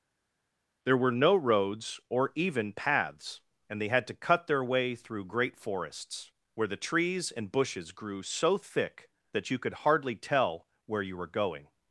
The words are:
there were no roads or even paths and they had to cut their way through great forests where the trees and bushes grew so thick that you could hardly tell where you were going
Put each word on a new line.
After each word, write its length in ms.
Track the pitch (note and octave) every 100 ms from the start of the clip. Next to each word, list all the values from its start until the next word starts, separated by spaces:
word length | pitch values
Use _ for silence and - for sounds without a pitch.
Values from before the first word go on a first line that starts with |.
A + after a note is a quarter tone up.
| _ _ _ _ _ _ _ _
there 140 | B2+ C3
were 140 | B2+
no 240 | A#2+ D3+
roads 640 | G3 C3 G#2+ G2 A2 - - _
or 220 | A#2+ C3+
even 400 | D3+ F3+ B2+ G#2
paths 680 | - C#3+ C#3 D#2+ D2 - - _ _ _
and 100 | G#2
they 100 | G#2+
had 180 | B2 -
to 80 |
cut 320 | - - F3 -
their 160 | C#3+
way 320 | B2 B2+ B2+
through 300 | A#2 - G#2+
great 300 | F#2 A2 B2+
forests 760 | - A2+ F#2+ D#2 - - - - _ _
where 120 | - G#2+
the 100 | G2
trees 520 | - E3 F3 F#3 -
and 220 | A#2 G2+
bushes 400 | C3+ C3 A#2+ E2
grew 320 | - G#2+ G2
so 340 | F#2 - E3 G3
thick 500 | - C#3+ F#2+ - - _ _
that 200 | G#2+ -
you 80 | C3
could 260 | A#2 G2
hardly 300 | D3+ D#3 C3+
tell 520 | A2+ - C#3 G#2 E2 _ _ -
where 160 | G#2+
you 140 | F#2+ F2+
were 100 | E2+
going 440 | A2 G2+ D2 D2 _ _